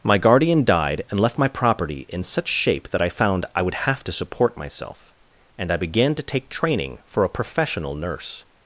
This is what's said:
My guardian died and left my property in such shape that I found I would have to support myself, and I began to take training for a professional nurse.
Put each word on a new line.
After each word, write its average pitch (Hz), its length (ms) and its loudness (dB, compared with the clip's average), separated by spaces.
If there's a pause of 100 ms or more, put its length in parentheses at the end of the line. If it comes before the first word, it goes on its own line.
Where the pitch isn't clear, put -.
My 104 140 4
guardian 139 460 6
died 80 480 2
and 101 80 0
left 104 180 2
my 139 100 2
property 85 600 -2
in 90 140 -6
such - 240 -2
shape - 420 -2
that 87 140 0
I 87 60 0
found 95 440 0
I 92 80 0
would 90 240 -4
have 135 200 -2
to - 60 -4
support - 460 -2
myself, - 560 -12 (460)
and 87 120 -2
I 85 60 2
began 104 380 0
to 147 80 -8
take - 260 -4
training 71 560 -4
for - 180 0
a 92 60 2
professional 110 640 -4
nurse. 76 500 -8 (220)